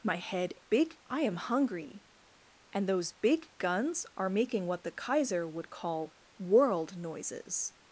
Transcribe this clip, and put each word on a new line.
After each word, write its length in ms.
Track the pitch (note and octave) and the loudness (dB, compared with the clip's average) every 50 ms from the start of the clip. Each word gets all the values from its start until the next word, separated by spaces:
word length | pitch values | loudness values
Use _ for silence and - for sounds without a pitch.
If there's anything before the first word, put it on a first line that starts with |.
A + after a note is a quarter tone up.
| - | 0
My 120 | G#3 E3+ | -2 -2
head 400 | F3 - - - F3+ F3+ F3+ - - | -2 -4 -4 -2 -2 -2 -4 -6 -12
big! 380 | - - G#3+ B3+ D#4+ D#4+ - - _ | -2 2 4 4 4 2 -2 -20 _
I 140 | - B3 D4 | -6 -2 0
am 160 | D#4 G#3+ F3 | 0 0 0
hungry; 680 | E3 - - A3+ C#4 C#4+ A#3+ G3 E3+ D#3+ - - G3+ - - - _ - - - - - - _ _ - _ | -4 -2 0 2 2 2 2 0 -6 -8 -10 -16 -18 -20 -20 -20 _ -20 -20 -20 -20 -20 -20 _ _ -20 _
and 160 | - G3+ G3 F#3 | -2 -2 0 2
those 240 | F#3+ F#3 E3+ - | 2 2 0 -2
big 380 | - - - A3+ D#4 D#4+ - - - _ | -4 2 4 4 4 4 0 -14 -8 _
guns 480 | - F3+ F3+ F#3+ B3 D#4+ E4+ - - - - | -2 0 0 2 0 0 -2 -4 -6 -6 -6
are 140 | - F#3+ F#3+ | -4 -2 0
making 360 | F#3+ G#3 B3 B3 - G3+ F3+ | 2 2 0 2 0 -2 -2
what 160 | F3 F3 F3 | -2 -4 -4
the 80 | - F3 | -6 -10
Kaiser 560 | - - - - C4 D#4 C#4+ B3+ G3+ E3+ E3+ | -10 -8 -4 0 0 2 2 0 0 -2 -2
would 220 | D#3+ D#3 E3 D#3+ - | -4 -6 -8 -8 -10
call 460 | - - - E3+ E3 D#3+ D#3+ D#3 - - _ _ - - | -12 -8 -6 -4 -4 -4 -6 -8 -10 -20 _ _ -14 -10
World 580 | F#3+ F3 G3 A#3+ C#4 B3+ G3 E3+ D#3+ D#3 F#3+ | 0 6 8 8 8 6 2 0 -2 -4 -8
Noises. 800 | F3 E3+ E3 D3+ - - - - - - - - - - - - - - - | -10 -8 -8 -8 -6 -8 -8 -8 -8 -8 -6 -6 -4 -4 -6 -10 -16 -20 -20